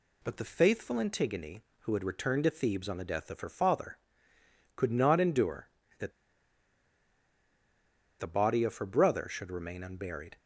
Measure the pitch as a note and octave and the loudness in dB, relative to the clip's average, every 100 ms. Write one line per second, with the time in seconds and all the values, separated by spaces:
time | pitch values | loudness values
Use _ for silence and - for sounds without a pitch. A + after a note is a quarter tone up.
0 | _ _ - - A2 - F3+ A3+ - A#3+ | _ _ -10 -8 -12 4 4 4 -2 -2
1 | G#3+ - B2+ G2 D2+ G2 _ _ - G#2 | -2 -2 -2 -2 -8 -12 _ _ -4 -2
2 | F#2+ - C3+ C3+ D#3 - B2 G2 G2 F2+ | -2 -4 -2 2 0 0 -2 -2 -4 -6
3 | F2+ E2 - - F2 - F#3 D#3+ - - | -4 -6 -6 -10 -10 0 2 2 -4 -14
4 | _ _ _ _ _ _ _ - B2 A#2+ | _ _ _ _ _ _ _ -2 0 4
5 | C3+ E3 F3+ C#3 F#2 D2 - _ _ _ | 4 4 4 2 2 -2 -14 _ _ _
6 | - _ _ _ _ _ _ _ _ _ | -10 _ _ _ _ _ _ _ _ _
7 | _ _ _ _ _ _ _ _ _ _ | _ _ _ _ _ _ _ _ _ _
8 | _ _ G2 G2 G#2+ A#2 A2+ - G2+ A2+ | _ _ -4 2 2 2 0 -2 -2 4
9 | F#3 G2+ - - F#2 F2+ E2+ F2+ F#2 F#2 | 4 2 -6 -10 -8 -8 -8 -10 -10 -10
10 | F#2+ D#2 D#2+ - | -8 -8 -12 -18